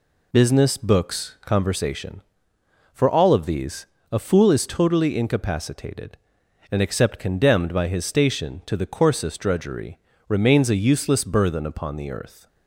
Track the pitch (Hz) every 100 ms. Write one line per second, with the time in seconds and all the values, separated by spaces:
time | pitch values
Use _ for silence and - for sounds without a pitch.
0 | _ _ _ 123 120 135 139 - 104 98
1 | 87 - - - - 104 92 90 76 67
2 | - 95 _ _ _ _ _ _ _ -
3 | 127 156 190 120 78 73 65 - - _
4 | _ 113 - 185 214 135 - - 170 170
5 | 160 113 117 110 107 80 - 71 - -
6 | - - _ _ _ _ _ 101 98 -
7 | 120 - 98 92 139 104 85 90 87 92
8 | - 147 143 - 76 69 - 95 92 -
9 | 160 - 80 - 104 87 71 62 53 -
10 | _ _ _ 104 110 143 123 101 113 143
11 | - 139 101 107 95 80 76 - 78 73
12 | 71 62 - - _ _